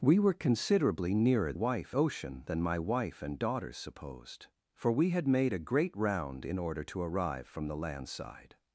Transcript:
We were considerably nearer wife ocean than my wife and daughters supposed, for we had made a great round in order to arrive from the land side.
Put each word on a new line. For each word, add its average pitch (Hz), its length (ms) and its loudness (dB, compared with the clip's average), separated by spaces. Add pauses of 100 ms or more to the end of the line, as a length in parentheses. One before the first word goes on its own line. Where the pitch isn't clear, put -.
We 151 140 8
were 202 160 4
considerably 113 800 2
nearer 107 400 4
wife 101 420 -4
ocean 71 540 0
than 82 120 -2
my 85 200 0
wife 101 420 -4
and 73 160 -6
daughters 110 400 -4
supposed, - 720 -14 (260)
for - 180 -2
we 165 200 2
had 170 160 0
made 131 260 4
a 90 60 -4
great 139 360 0
round 80 500 -2
in 87 120 -2
order 80 280 -2
to 92 160 -6
arrive 82 440 -2
from 76 220 -6
the 76 100 -4
land 71 320 -6
side. - 460 -12 (180)